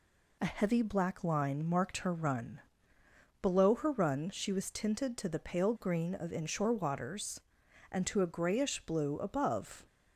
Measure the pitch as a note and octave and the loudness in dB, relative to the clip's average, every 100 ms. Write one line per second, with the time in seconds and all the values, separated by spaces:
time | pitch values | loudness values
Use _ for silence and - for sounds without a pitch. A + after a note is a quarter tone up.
0 | _ _ _ _ F3 - G#3 A#3 G#3+ G3 | _ _ _ _ -4 0 2 2 2 0
1 | F3+ - E3+ D3+ C#3 C#3 E3 F3 F#3 - | 0 -2 0 0 0 -2 2 2 2 -2
2 | F#3+ E3+ D#3 B2+ A#2 - - _ _ _ | -2 0 0 0 -4 -14 -18 _ _ _
3 | _ - - _ G3 F#3 G3 A#3+ D#4 B3+ | _ -20 -20 _ 2 6 6 6 0 2
4 | D#3+ C3+ E3 - - F#3+ - - G#3+ G#3+ | 2 2 -4 -6 -2 -2 -2 -4 -2 0
5 | C4+ A#3+ F#3 D#3+ - F3 G3 A#3+ F#3+ E3+ | -2 -4 -4 -6 -4 0 0 0 -2 0
6 | E3+ F#3 E3 - D#3 - G#3 A3+ D#3+ C#3 | -2 -4 -6 -4 -4 0 0 2 0 -2
7 | B2+ G3+ - - _ _ _ - - F#3 | -6 -8 -8 -10 _ _ _ -20 -6 -2
8 | F#3 G#3 F3 E3 F3 G#3+ C#4 - - D#3+ | 0 2 0 2 0 2 0 -2 -2 0
9 | C#3+ D3 G3 C#4 C4 A2 - - - _ | 0 -2 -4 0 0 0 -4 -16 -20 _
10 | _ | _